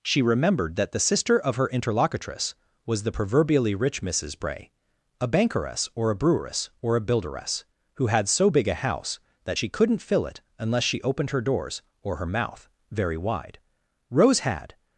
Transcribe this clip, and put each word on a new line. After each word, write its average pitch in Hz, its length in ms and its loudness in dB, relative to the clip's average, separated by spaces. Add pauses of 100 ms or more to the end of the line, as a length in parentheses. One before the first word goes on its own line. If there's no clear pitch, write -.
She - 200 2
remembered 117 540 2
that 101 160 0
the 110 60 -2
sister - 400 2
of 123 180 -2
her 127 100 2
interlocutress 117 880 -2 (300)
was 110 180 -2
the 107 80 -2
proverbially 120 680 2
rich 127 260 -2
Missus 80 360 -6
Bray, - 340 -8 (500)
a 123 60 0
bankeress 113 680 0
or 113 160 0
a 101 60 0
breweress 123 540 0 (100)
or 117 160 0
a 117 40 2
builderess, 95 640 -2 (300)
who 127 120 0
had 107 220 2
so 196 200 4
big 131 220 4
a 87 60 0
house 82 440 -4 (260)
that 90 140 -4
she 110 120 -2
couldn't 220 340 0
fill 147 240 0
it - 140 -12 (180)
unless 117 260 0
she - 180 -2
opened 135 280 -2
her 135 120 -2
doors, 107 400 -2 (200)
or 95 140 -4
her 85 100 -4
mouth, 104 420 -4 (240)
very 90 260 0
wide. 85 420 -6 (500)
Rose 202 300 6
had 90 340 -4 (240)